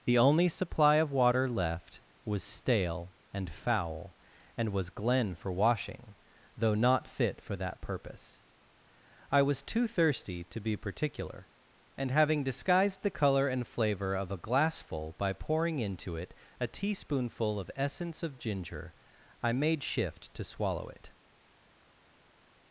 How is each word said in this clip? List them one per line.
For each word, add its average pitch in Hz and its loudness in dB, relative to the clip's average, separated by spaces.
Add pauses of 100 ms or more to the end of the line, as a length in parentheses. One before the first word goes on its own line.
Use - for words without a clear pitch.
The 120 4
only 151 6
supply 156 2
of 156 2
water 127 4
left, 85 -2 (240)
was 104 0
stale 87 0 (220)
and 95 -4
foul 85 -4 (420)
and 113 0
was 98 0
glen 113 0
for 92 -6
washing, 104 -2 (440)
though 110 2
not 123 2
fit - -2
for - -4
that 90 -6
purpose. - -8 (920)
I 139 6
was 139 2
too 233 0
thirsty 135 0
to - -8
be 107 0
particular, 95 -6 (500)
and 135 -2
having 151 4
disguised 185 2
the 202 2
color 139 4
and 127 -2
flavor 98 0
of 95 -2
a 98 -4
glassful 110 -2
by 98 0
pouring 160 -2
into 98 -4
it 82 -8 (260)
a 123 0
teaspoonful 123 -2
of 92 -6
essence 151 -4
of 143 -6
ginger, 85 -6 (480)
I 117 0
made 147 0
shift - -4
to 107 -6
swallow 90 -2
it. - -18 (1600)